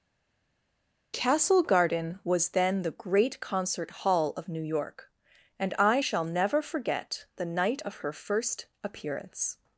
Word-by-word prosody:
Castle 315 +8 +5
Garden 170 - +2
was 175 -1 +3
then 185 0 +1
the 165 - -2
great 205 +10 +1
concert 185 -3 -3
hall 175 -6 +3
of 170 - -9
New 160 -2 -5
York, 155 -1 -5 0.4
and 190 -1 -2
I 215 +7 +6
shall 220 -11 +1
never 185 - +1
forget 305 -3 -4
the 180 - -4
night 180 - 0
of 250 -10 -8
her 145 - -5
first 215 +8 -2 0.2
appearance. - - -5
185 Hz, 135 wpm, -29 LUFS, 170-225 Hz, 0.4 s, I